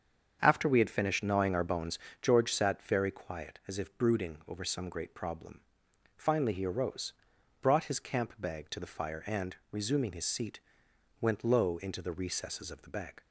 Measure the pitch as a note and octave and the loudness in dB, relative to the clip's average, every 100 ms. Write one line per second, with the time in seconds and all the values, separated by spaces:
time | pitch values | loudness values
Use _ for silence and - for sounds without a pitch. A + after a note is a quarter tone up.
0 | _ _ _ _ C#3+ - D3+ B2+ G#2+ - | _ _ _ _ 4 6 4 4 4 2
1 | G2+ - G2+ G2+ G2 F2+ E2+ F2 E2 - | 0 0 2 2 4 2 0 -2 -2 -8
2 | - - - A#2+ A#2 - G2+ F#2+ - G2+ | -14 -4 4 4 4 2 0 0 0 2
3 | G2 - - F2 D2+ - - G2 F#2+ _ | 2 -4 -10 -10 -10 -12 -8 -6 -8 _
4 | A#2 A2+ F2+ D2+ - F2 F#2 - F#2 E2 | 4 4 0 -8 -12 -8 -6 -4 -6 -6
5 | D#2+ - F2 E2 E2+ - _ _ _ _ | -8 -6 -6 -6 -10 -18 _ _ _ _
6 | _ _ - D#3 B2 F#2 F#2 G2+ B2+ - | _ _ 0 2 0 0 -2 0 -4 -4
7 | - _ _ _ _ _ C3 D3+ - C#3 | -12 _ _ _ _ _ 4 4 2 -6
8 | - B2+ A#2 - F#2 D#2 - - F2+ - | -2 -2 -2 -6 -6 -6 -10 -10 -10 -6
9 | D#2 D#2+ F2+ G#2+ F#2 - _ G#2+ G#2 C#3+ | -4 -4 -4 -2 -4 -8 _ -6 -2 0
10 | A2+ E2+ - - G#2+ - _ _ _ _ | 0 -4 -6 -4 -6 -8 _ _ _ _
11 | _ _ A2+ G#2 A#2 B2 F#2+ E2+ F#2+ F#2+ | _ _ 0 2 4 4 4 0 -6 -6
12 | F2 E2+ F2+ - - - - D2+ - G#2 | -6 -4 -4 -4 -8 -10 -10 -12 -8 -8
13 | E2 - _ | -8 -14 _